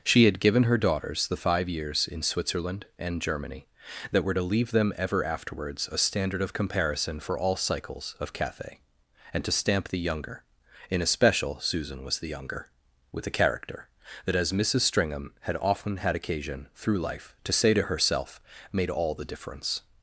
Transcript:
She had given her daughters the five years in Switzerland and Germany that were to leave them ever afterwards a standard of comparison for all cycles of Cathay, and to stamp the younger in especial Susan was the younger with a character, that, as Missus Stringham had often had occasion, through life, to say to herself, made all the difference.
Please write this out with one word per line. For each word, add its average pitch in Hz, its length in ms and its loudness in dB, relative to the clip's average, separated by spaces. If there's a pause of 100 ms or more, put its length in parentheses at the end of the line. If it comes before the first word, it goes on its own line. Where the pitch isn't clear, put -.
She 120 220 8
had 98 140 4
given 107 240 6
her 117 140 4
daughters 78 500 0
the 90 100 -2
five 87 320 0
years 78 380 -2
in 80 160 -6
Switzerland 90 640 -4 (120)
and 85 240 -4
Germany 69 460 -4 (440)
that 95 120 4
were 92 100 0
to 92 80 2
leave 107 300 2
them 107 260 4
ever 92 260 2
afterwards 76 680 -4
a 78 60 -2
standard 95 440 0
of 95 120 -2
comparison 80 680 0
for - 180 -2
all 95 180 2
cycles - 640 -6
of 73 140 -6
Cathay, - 460 -6 (540)
and - 120 -2
to - 60 0
stamp - 380 2
the 95 100 -2
younger 80 440 -4 (460)
in 90 120 0
especial 82 580 4
Susan 67 440 -6
was 67 160 -4
the 80 80 -8
younger 67 400 -8 (440)
with - 160 -6
a - 40 -2
character, - 580 0 (360)
that, 90 120 0
as 87 160 2
Missus 107 300 2
Stringham 73 580 0
had 85 160 -2
often 101 400 0
had 90 200 0
occasion, 71 600 -6
through 107 240 0
life, - 440 -6
to - 100 -2
say 110 200 6
to 101 100 4
herself, - 560 -2 (320)
made 90 200 0
all 80 240 0
the - 100 -6
difference. - 560 -6 (220)